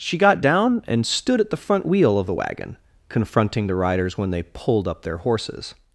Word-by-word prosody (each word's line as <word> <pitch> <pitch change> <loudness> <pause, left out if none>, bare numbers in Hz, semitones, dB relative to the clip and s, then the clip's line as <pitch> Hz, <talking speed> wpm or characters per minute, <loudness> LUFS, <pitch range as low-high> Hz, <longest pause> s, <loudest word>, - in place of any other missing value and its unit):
She 175 - -2
got 200 +1 +5
down 210 - +3
and 115 0 0
stood 250 - +2
at 215 - -7
the 155 - -3
front 195 +6 0
wheel 180 - +4
of 100 - -2
the - - -4
wagon, - - -6 0.3
confronting 110 -1 0
the 95 - -2
riders 90 0 -1
when 100 -2 -2
they 85 -1 -3
pulled 95 +4 -2
up 85 -1 -7
their 80 0 -5
horses. 110 +6 -4
110 Hz, 210 wpm, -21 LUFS, -, 0.3 s, got